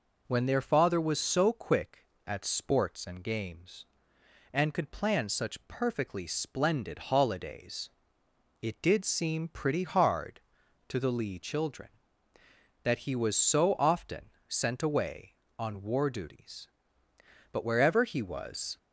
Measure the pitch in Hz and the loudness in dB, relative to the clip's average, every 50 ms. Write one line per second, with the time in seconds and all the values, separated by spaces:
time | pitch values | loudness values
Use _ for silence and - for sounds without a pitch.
0 | _ _ _ _ _ - 127 120 123 131 135 135 - - 151 151 165 175 175 170 | _ _ _ _ _ -2 0 0 2 2 0 0 2 4 6 6 6 6 4 2
1 | 160 156 151 - - - - 180 185 214 226 _ - - - 101 78 _ - _ | 2 0 0 0 0 0 2 4 4 4 2 _ 0 2 2 2 2 _ -14 _
2 | _ _ _ _ _ - 104 98 - - - - - - 143 127 101 87 _ - | _ _ _ _ _ -6 -6 -4 -2 -4 -4 -4 0 2 2 2 2 0 _ -10
3 | - 92 90 92 92 110 110 110 101 90 82 85 87 - - - - _ _ _ | -10 -10 -10 -8 -6 -4 -4 -4 -4 -8 -10 -14 -18 -20 -20 -20 -20 _ _ _
4 | _ _ _ _ _ _ _ - _ _ - 135 151 156 - - 156 - - - | _ _ _ _ _ _ _ -20 _ _ 0 0 0 0 0 -4 -6 -6 -6 -4
5 | - 214 214 160 113 98 - - 117 110 - - _ _ - - 240 240 - - | 0 0 2 0 0 -2 -2 -2 -2 -4 -6 -10 _ _ -6 -2 -2 -2 0 -2
6 | 127 - - 101 87 82 - - - - _ 131 139 165 165 135 101 - 78 - | -4 -4 -4 -8 -6 -4 -4 -6 -6 -6 _ 0 2 2 2 0 -4 -6 -10 -10
7 | - - 135 139 139 120 98 85 - 78 - - - - - - - - _ _ | -4 2 4 4 4 4 2 -4 -6 -10 -10 -12 -14 -12 -12 -12 -12 -12 _ _
8 | _ _ _ _ _ _ _ _ _ _ _ _ - 113 - _ - 160 202 220 | _ _ _ _ _ _ _ _ _ _ _ _ -6 -6 -6 _ 2 4 4 4
9 | 185 - - - 170 160 160 160 165 165 _ - - 135 135 180 185 151 - 190 | 2 -2 -2 0 -2 -2 -2 -2 -4 -6 _ -2 0 0 0 0 -2 0 4 4
10 | 170 117 87 78 - - - - _ _ _ _ _ _ _ _ _ _ - 127 | 4 4 4 0 -4 -8 -14 -20 _ _ _ _ _ _ _ _ _ _ -4 0
11 | 127 131 123 117 113 101 95 87 - - - 147 160 151 - - - - _ _ | 0 0 0 0 -2 -4 -6 -8 -8 -6 -2 -2 -2 -2 -6 -10 -18 -18 _ _
12 | _ _ _ _ _ _ _ - - - - _ _ _ _ _ _ 120 120 - | _ _ _ _ _ _ _ -20 -20 -20 -20 _ _ _ _ _ _ 0 0 0
13 | - 139 131 123 117 110 101 - - - - 147 165 196 202 - 135 151 175 170 | -2 -4 -2 0 0 2 2 4 2 4 4 4 4 4 4 4 4 4 4 2
14 | - - - - - - _ _ _ _ - - - 120 123 - 165 156 147 127 | -4 -10 -12 -12 -12 -18 _ _ _ _ -4 -2 -2 -2 -2 0 -2 0 2 2
15 | 95 78 - - - - _ _ _ _ _ - 113 110 104 98 98 104 120 135 | 0 0 -6 -10 -14 -18 _ _ _ _ _ -6 -6 -6 -6 -6 -4 -2 0 0
16 | 147 143 123 107 85 - - - - - - - - _ _ _ _ _ _ _ | 0 0 -2 -4 -8 -8 -12 -20 -18 -18 -16 -16 -18 _ _ _ _ _ _ _
17 | _ _ _ _ _ - - - _ _ - 110 - 113 117 117 135 160 - 226 | _ _ _ _ _ -20 -20 -20 _ _ -8 -6 -2 0 2 4 4 4 4 2
18 | 247 - - 143 107 87 78 65 - - - - - - - _ _ _ | 0 0 -2 -6 -4 -4 -6 -8 -8 -10 -10 -8 -8 -8 -10 _ _ _